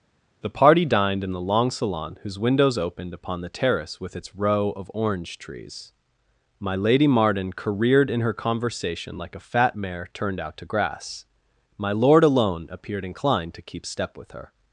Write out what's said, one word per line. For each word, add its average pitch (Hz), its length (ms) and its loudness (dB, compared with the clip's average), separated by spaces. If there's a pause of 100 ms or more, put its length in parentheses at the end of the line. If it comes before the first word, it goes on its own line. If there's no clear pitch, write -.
(420)
The 104 80 -4
party 165 340 6
dined 98 380 2
in 95 80 -4
the 90 180 -4
long 117 220 4
salon 85 520 -6
whose 95 140 -10
windows 131 400 2
opened 87 360 -6
upon 87 300 -8
the 87 60 -8
terrace 98 520 -4
with 95 160 -10
its - 180 -12
row 104 360 0
of 95 220 -12
orange 101 460 -2
trees. - 540 -16 (640)
My 95 160 -2
Lady 120 320 4
Marden 104 460 2
careered 123 580 2
in 120 80 -2
her 113 140 0
conversation 104 880 -4
like 85 160 -12
a - 120 -16
fat 123 280 2
mare 90 400 -8
turned 98 260 -4
out 78 160 -10
to - 80 -14
grass. - 640 -4 (520)
My 101 140 -4
lord 135 320 6
alone 104 480 2
appeared 95 340 -8
inclined 90 500 -2
to 90 80 -18
keep - 220 -14
step - 320 -8
with 69 140 -18
her. 60 220 -16 (200)